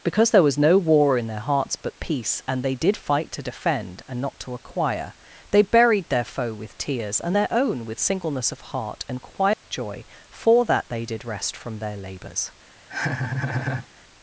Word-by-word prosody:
Because 220 Hz, +7 st, +4 dB
there 200 Hz, -6 st, +8 dB
was 145 Hz, -2 st, +3 dB
no 155 Hz, +6 st, +7 dB
war 150 Hz, -6 st, +5 dB
in 120 Hz, -2 st, -1 dB
their 110 Hz, -1 st, -6 dB
hearts, 140 Hz, +4 st, 0 dB
but -, -, -8 dB
peace, 130 Hz, -10 st, -1 dB
and 130 Hz, -1 st, -2 dB
they 135 Hz, -1 st, 0 dB
did 175 Hz, +11 st, +1 dB
fight 145 Hz, +2 st, -1 dB
to -, -, -6 dB
defend 90 Hz, +1 st, -3 dB
and 125 Hz, -2 st, -6 dB
not 140 Hz, +2 st, -5 dB
to 125 Hz, -, -8 dB
acquire, -, -, -3 dB, 0.4 s
they 205 Hz, -, +8 dB
buried 220 Hz, -2 st, +5 dB
their 120 Hz, -, +2 dB
foe 120 Hz, -1 st, -5 dB
with 110 Hz, +1 st, -13 dB
tears 115 Hz, -7 st, -1 dB
and 175 Hz, +4 st, 0 dB
their 205 Hz, -, +3 dB
own 230 Hz, -, +1 dB
with 110 Hz, +1 st, -8 dB
singleness 160 Hz, -, 0 dB
of -, -, -12 dB
heart -, -, -6 dB
and 125 Hz, 0 st, -6 dB
quiet 195 Hz, -, -1 dB
joy, -, -, -6 dB, 0.2 s
for 235 Hz, +2 st, +4 dB
that -, -, +1 dB
they 115 Hz, -1 st, -4 dB
did 115 Hz, 0 st, -7 dB
rest 105 Hz, -4 st, -4 dB
from 110 Hz, -3 st, -9 dB
their 105 Hz, -1 st, -6 dB
labours. 95 Hz, -1 st, -6 dB
135 Hz, 185 wpm, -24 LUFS, 115-185 Hz, 0.4 s, there